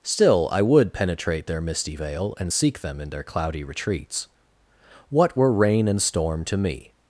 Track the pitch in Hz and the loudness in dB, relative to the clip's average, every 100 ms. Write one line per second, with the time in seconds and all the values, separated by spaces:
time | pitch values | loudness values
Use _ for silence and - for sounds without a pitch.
0 | - - 202 95 80 95 107 147 104 - | -6 4 6 6 2 0 4 4 4 0
1 | 92 82 - 80 73 80 82 78 - 76 | -2 -2 -4 -4 -4 -4 -4 -6 -6 -8
2 | 76 73 101 - 90 - 151 - 76 71 | -8 -4 -6 -4 -4 0 -2 -2 -10 -8
3 | 73 73 - 85 80 78 71 73 - 87 | -10 -10 -6 -4 -4 -6 -10 -6 -4 -4
4 | 67 - - _ _ _ _ _ _ - | -4 -10 -12 _ _ _ _ _ _ -20
5 | _ 143 170 127 131 104 104 110 107 101 | _ 0 2 4 2 4 4 4 2 0
6 | - 90 80 80 82 98 98 65 - _ | 0 -2 -2 -2 -2 -2 -2 -4 -12 _